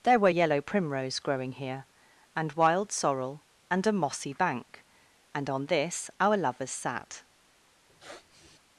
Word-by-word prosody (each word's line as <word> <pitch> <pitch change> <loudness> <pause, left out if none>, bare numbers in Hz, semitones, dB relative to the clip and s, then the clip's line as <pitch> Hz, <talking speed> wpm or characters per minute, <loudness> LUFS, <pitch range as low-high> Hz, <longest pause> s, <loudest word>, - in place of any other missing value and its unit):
There 245 0 +7
were 200 -3 +7
yellow 170 -5 +5
primrose 140 -6 -1
growing 130 -3 -3
here, 135 0 -8 0.5
and 160 -1 -2
wild 165 +6 +4
sorrel, 140 -1 -1 0.3
and 185 +2 +2
a - - +6
mossy 145 -7 -2
bank; 135 -8 -2 0.5
and 145 -1 -4
on 135 0 -2
this 145 +4 0
our 205 +3 +5
lovers 135 -6 -2
sat. - - -6
145 Hz, 130 wpm, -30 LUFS, 135-180 Hz, 0.5 s, There